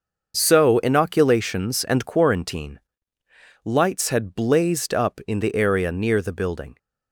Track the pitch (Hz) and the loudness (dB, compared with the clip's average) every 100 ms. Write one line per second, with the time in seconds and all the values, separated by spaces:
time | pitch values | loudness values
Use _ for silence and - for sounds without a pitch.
0 | _ _ _ - - 160 147 120 127 143 | _ _ _ -4 4 4 6 4 2 0
1 | 165 - 139 117 - 95 98 123 - 127 | 2 2 4 4 0 -4 -4 -4 -2 -2
2 | - 160 160 95 82 85 73 71 _ _ | -2 0 2 0 -4 -10 -12 -16 _ _
3 | _ _ _ _ - _ 110 127 180 - | _ _ _ _ -20 _ -4 0 0 -2
4 | - 123 101 101 113 151 170 170 - - | -2 -2 -4 -4 2 2 2 -2 -2 -2
5 | 117 - - 104 110 - 104 98 90 87 | -2 -4 -6 -2 -2 0 2 2 0 -2
6 | 110 107 98 87 92 82 69 - _ _ | 0 0 -2 -4 -6 -6 -12 -18 _ _
7 | _ | _